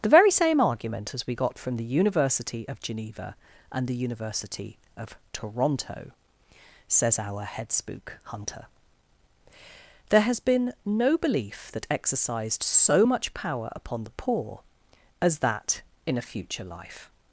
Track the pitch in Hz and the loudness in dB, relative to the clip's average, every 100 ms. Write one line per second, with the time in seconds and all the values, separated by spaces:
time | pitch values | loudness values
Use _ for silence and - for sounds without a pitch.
0 | 214 311 415 - 330 311 190 117 113 107 | 10 10 10 6 4 4 4 2 -4 -4
1 | 104 123 - 120 131 - - 120 117 139 | -6 -8 -6 -2 -2 -2 -4 -4 0 2
2 | 202 185 135 - 120 117 110 113 - 110 | 2 4 2 0 -4 -8 -8 -8 -6 -6
3 | 110 107 95 - - - - - 127 123 | -8 -8 -10 -12 -20 -20 -8 -4 -2 -2
4 | 123 113 110 - - - 101 - _ - | -2 -4 -4 -6 -8 -10 -10 -12 _ -14
5 | - - _ - 110 113 139 135 - - | -14 -14 _ -10 -8 0 0 0 -4 -10
6 | - _ _ _ _ - - - _ - | -12 _ _ _ _ -20 -20 -20 _ 2
7 | 120 113 101 101 104 - 113 - - 101 | 4 0 -2 -6 -8 -10 -6 -6 -6 -12
8 | - - - 104 104 - - _ _ _ | -12 -18 -14 -10 -10 -12 -18 _ _ _
9 | _ _ _ _ - - - - - - | _ _ _ _ -20 -20 -20 -20 -20 -20
10 | _ 214 214 240 - 254 247 - 208 214 | _ 4 4 0 2 2 0 -4 -2 2
11 | 247 330 320 170 101 - - 110 - 151 | 2 2 2 0 -2 -12 -10 -10 -4 -4
12 | - 131 - 117 110 - - - - 156 | -2 -2 -4 -4 -4 -4 0 4 6 6
13 | 240 254 - - 180 131 113 - - 120 | 6 4 -2 -6 -4 -4 -4 -10 -6 -6
14 | 110 - - 220 110 98 _ _ _ _ | -6 -6 -2 -2 -4 -12 _ _ _ _
15 | _ _ 180 156 123 107 - - - _ | _ _ 0 2 0 0 -4 -4 -6 _
16 | - 123 - 110 85 - 92 85 90 - | -2 -2 -4 -8 -8 -8 -8 -12 -14 -18
17 | - _ _ | -20 _ _